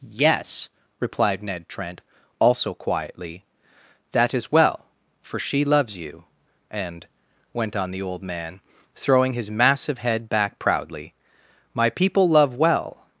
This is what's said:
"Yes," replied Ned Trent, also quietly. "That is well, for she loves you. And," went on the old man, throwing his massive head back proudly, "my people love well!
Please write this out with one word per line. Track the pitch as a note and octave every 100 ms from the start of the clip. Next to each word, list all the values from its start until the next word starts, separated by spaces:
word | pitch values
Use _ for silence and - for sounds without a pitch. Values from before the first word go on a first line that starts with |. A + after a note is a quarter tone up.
| A#2
"Yes," | G#2+ D3 A2+ - - - _ _ _
replied | A#2+ - G#2+ G2
Ned | G#2 F2 E2+
Trent, | - F2+ F2+ _ _ _ _
also | A2+ B2 G#2
quietly. | F2+ - E2+ D#2 - F2 E2+ _ _ _ _ _ _ _
"That | A#2+ A#2+
is | B2+ -
well, | D#3+ C3 - _ _ _ _
for | - A2
she | - C#3
loves | C#3+ D3 A#2
you. | G2+ D#2+ D#2 _ _ _ _ _
And," | G#2+ F2+ E2+ - _ _ _ _
went | A#2+ A2
on | G2+ F#2
the | F#2
old | F#2+ F2+
man, | F#2 E2+ E2 F#2 _ _ _
throwing | - - C3 B2+
his | A#2+ G#2+
massive | G#2+ B2+ C#3 - C3
head | B2 A2+ A2+
back | G#2+ G2+ _
proudly, | - E2 D2+ D#2 D2 _ _ _ _ _ _
"my | B2 A#2
people | - F#3 G3 F3+
love | D#3 C#3+
well! | B2 E3 B2 - - _ _